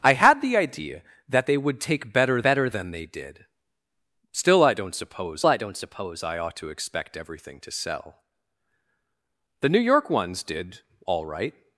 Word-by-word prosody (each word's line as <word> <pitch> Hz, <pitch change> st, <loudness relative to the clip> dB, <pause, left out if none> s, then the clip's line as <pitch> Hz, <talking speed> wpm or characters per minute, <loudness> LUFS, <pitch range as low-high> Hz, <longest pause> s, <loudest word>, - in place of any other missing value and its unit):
"I 135 Hz, -, +9 dB
had 285 Hz, -, +7 dB
the 255 Hz, -6 st, +1 dB
idea 75 Hz, -, -3 dB, 0.2 s
that 130 Hz, 0 st, +1 dB
they 145 Hz, -, +3 dB
would 140 Hz, -2 st, -3 dB
take 145 Hz, -9 st, -3 dB
better 130 Hz, -1 st, +3 dB
better 135 Hz, -1 st, +3 dB
than 105 Hz, -7 st, -7 dB
they 85 Hz, -1 st, -10 dB
did. -, -, -15 dB, 0.9 s
Still 180 Hz, -1 st, +5 dB
I 145 Hz, -, +6 dB
don't 95 Hz, -5 st, -8 dB
suppose 80 Hz, -1 st, -5 dB
I -, -, +6 dB
don't -, -, -9 dB
suppose 85 Hz, -1 st, -10 dB
I 80 Hz, +1 st, -5 dB
ought 85 Hz, 0 st, -6 dB
to -, -, -10 dB
expect -, -, -7 dB
everything -, -, -14 dB
to -, -, -17 dB
sell. -, -, -7 dB, 1.4 s
The 140 Hz, -, +2 dB
New 205 Hz, +9 st, +4 dB
York 270 Hz, +5 st, +3 dB
ones 90 Hz, -2 st, -2 dB
did 90 Hz, 0 st, -10 dB, 0.2 s
all 80 Hz, -2 st, -2 dB
right." 75 Hz, -1 st, -6 dB
130 Hz, 175 wpm, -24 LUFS, -, 1.4 s, I